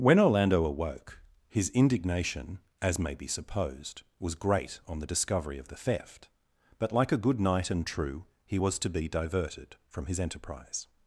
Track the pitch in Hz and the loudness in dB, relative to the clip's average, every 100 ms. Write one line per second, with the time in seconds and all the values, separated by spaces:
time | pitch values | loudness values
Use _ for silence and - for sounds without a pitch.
0 | 123 185 196 101 98 90 80 71 80 67 | 8 8 8 6 6 4 2 0 -4 -6
1 | - - - _ _ 110 90 123 139 120 | -16 -20 -20 _ _ -2 0 4 4 4
2 | 90 90 87 - 67 95 _ _ 95 87 | 0 0 -2 -6 -10 -14 _ _ -2 0
3 | 80 69 69 - - 104 78 67 73 - | -4 -6 -8 -10 -6 -4 -4 -6 -14 -16
4 | _ _ 87 78 98 101 65 - - 78 | _ _ -8 -4 0 0 -2 -14 -10 -8
5 | 71 - - 95 76 69 - - - 110 | -4 -4 -2 -2 -2 -10 -12 -8 -4 -4
6 | - - - _ _ _ _ _ 110 117 | -6 -20 -20 _ _ _ _ _ 0 2
7 | 131 135 117 127 95 92 90 90 82 - | 2 2 2 2 2 2 0 -2 -2 -4
8 | 71 71 - _ _ 98 95 - 98 82 | -4 -6 -14 _ _ 0 0 -2 -4 -2
9 | 80 82 82 90 78 - - - _ - | -2 -4 -2 -2 -4 -8 -16 -20 _ -10
10 | 73 90 87 78 - 78 - - - _ | -6 -4 -4 -6 -12 -14 -10 -12 -12 _